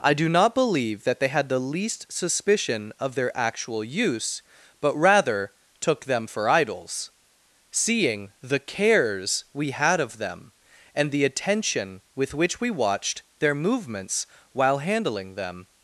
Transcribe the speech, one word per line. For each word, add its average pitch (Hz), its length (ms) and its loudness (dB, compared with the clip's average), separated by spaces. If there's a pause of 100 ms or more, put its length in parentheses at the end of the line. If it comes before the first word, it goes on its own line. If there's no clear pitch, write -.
I 147 120 4
do 160 120 2
not 180 280 4
believe 135 480 2
that 123 160 0
they 135 80 2
had 139 200 0
the 131 120 0
least 165 520 -6
suspicion 135 880 -2
of 131 160 -4
their 123 220 -2
actual 113 480 -2
use, 139 580 -4 (380)
but 143 160 2
rather 147 560 4 (280)
took - 260 0
them 117 200 0
for 107 220 -2
idols, 110 640 0 (600)
seeing 123 680 0
the 135 200 0
cares 131 920 2
we 143 200 -4
had 160 280 2
of 113 160 -4
them, 87 360 -8 (420)
and 147 180 0
the 143 120 2
attention 135 760 -2 (140)
with 131 200 -2
which 170 260 0
we 240 100 0
watched 110 520 -2 (180)
their 147 140 2
movements 143 720 -4 (260)
while 135 260 2
handling 139 560 -4
them. 92 320 -8 (180)